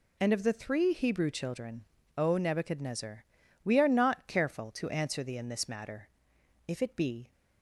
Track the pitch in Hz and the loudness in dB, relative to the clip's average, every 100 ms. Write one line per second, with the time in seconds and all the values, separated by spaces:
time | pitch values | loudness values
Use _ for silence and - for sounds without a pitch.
0 | _ _ 202 208 214 226 - 277 359 339 | _ _ 2 4 2 -2 -2 2 2 2
1 | 247 180 156 - 127 123 117 117 - _ | 0 2 0 0 -6 -6 -10 -12 -14 _
2 | _ - 160 180 175 156 165 151 135 117 | _ 0 2 2 2 -2 -2 -4 -4 -6
3 | 110 107 _ _ _ _ 190 247 294 240 | -8 -14 _ _ _ _ 2 6 6 6
4 | 254 - - 185 151 - 110 - 165 156 | 4 0 -2 0 0 -2 -10 -8 -4 -2
5 | 151 - 131 123 120 117 - 110 104 107 | -2 -4 -6 -6 -6 -6 -6 -8 -10 -12
6 | - _ _ _ _ _ - 170 247 - | -16 _ _ _ _ _ -10 -4 -2 0
7 | 147 117 123 _ _ _ | -2 -2 -12 _ _ _